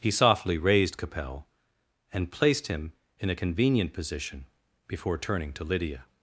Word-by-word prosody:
He 115 - +2
softly 105 -5 +5
raised 95 +2 +4
Capel, 70 +3 -8 0.7
and 90 -2 -4
placed 145 +7 +3
him 80 +1 -6 0.3
in 100 - -2
a 90 - 0
convenient 95 - +2
position 75 -6 -7 0.4
before - - -4
turning 75 -3 -3
to 75 - -9
Lydia. 80 -7 -3
90 Hz, 145 wpm, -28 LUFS, 80-105 Hz, 0.7 s, softly